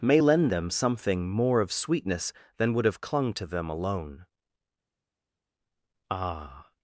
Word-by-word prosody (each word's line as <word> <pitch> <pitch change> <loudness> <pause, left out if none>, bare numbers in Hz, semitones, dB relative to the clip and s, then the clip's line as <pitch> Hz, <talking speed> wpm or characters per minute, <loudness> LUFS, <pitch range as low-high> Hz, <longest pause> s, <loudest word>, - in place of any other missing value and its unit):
May 140 +6 +7
lend 155 0 +6
them 85 -3 -2
something 95 -3 0
more 120 +4 +2
of 100 -4 0
sweetness 95 - -1 0.2
Than 115 +1 +2
would 120 0 0
have 105 -4 +2
clung 135 -6 -1
to 100 -1 -6
them 85 -2 -5
alone. 85 -1 -5 1.8
Ah 80 -8 -6
95 Hz, 130 wpm, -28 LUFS, 85-120 Hz, 1.8 s, May